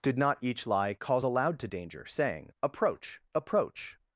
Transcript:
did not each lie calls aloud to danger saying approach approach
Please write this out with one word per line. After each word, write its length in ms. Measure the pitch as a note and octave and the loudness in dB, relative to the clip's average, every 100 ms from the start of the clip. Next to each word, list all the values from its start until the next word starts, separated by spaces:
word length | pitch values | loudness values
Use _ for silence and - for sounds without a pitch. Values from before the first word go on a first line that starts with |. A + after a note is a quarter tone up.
did 140 | C#3 B2+ | 2 2
not 220 | C#3+ - | 2 2
each 240 | B2 A#2+ | -2 -2
lie 300 | A2+ G2 G2+ | 0 2 2
calls 300 | G2+ - B2+ | -2 0 2
aloud 360 | B2+ B2 D3 D#3+ | 4 2 0 -2
to 80 | |
danger 400 | G2 F#2 E2+ D2+ | -6 -6 -8 -12
saying 460 | - - C#3 D#2 - _ | -8 -2 0 -2 -10 _
approach 580 | C#3 - G#3 - - - _ | -4 2 0 0 -12 -16 _
approach 640 | D#3 - G#3 - - - - _ | -4 0 0 0 -6 -16 -18 _